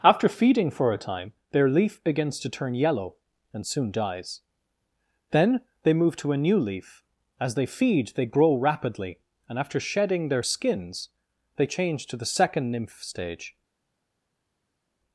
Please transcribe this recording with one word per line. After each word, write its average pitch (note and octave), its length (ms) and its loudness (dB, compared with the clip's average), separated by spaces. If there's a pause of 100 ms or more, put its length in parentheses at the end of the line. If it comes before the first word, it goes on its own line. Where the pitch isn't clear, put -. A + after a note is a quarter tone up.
After G#3 240 6
feeding A3+ 440 4
for B2+ 200 2
a G2+ 60 -2
time F#2 360 -8 (180)
their C#3 180 4
leaf F#3+ 340 2
begins D3+ 360 -2
to - 100 -6
turn B2+ 240 -6
yellow B2 440 -2 (360)
and G#2+ 140 -8
soon B2 240 -2
dies. F#2 500 -6 (880)
Then G#3+ 320 4 (220)
they D#3+ 100 4
move E3 240 2
to C#3+ 140 -2
a C#3+ 60 0
new E3 200 2
leaf. G2+ 460 -4 (360)
As A#2+ 160 -4
they C3 120 0
feed F#3+ 480 0
they C3 100 0
grow C#3+ 300 4
rapidly A#2+ 640 -4 (280)
and A#2+ 120 -6
after C#3+ 200 -4
shedding F#3 500 -2
their B2+ 140 0
skins G2+ 680 -4 (480)
they C#3+ 100 2
change E3+ 400 -4
to B2+ 100 -8
the A#2 100 -8
second E3 440 0
nymph A#2 320 -6
stage. - 540 -10 (1600)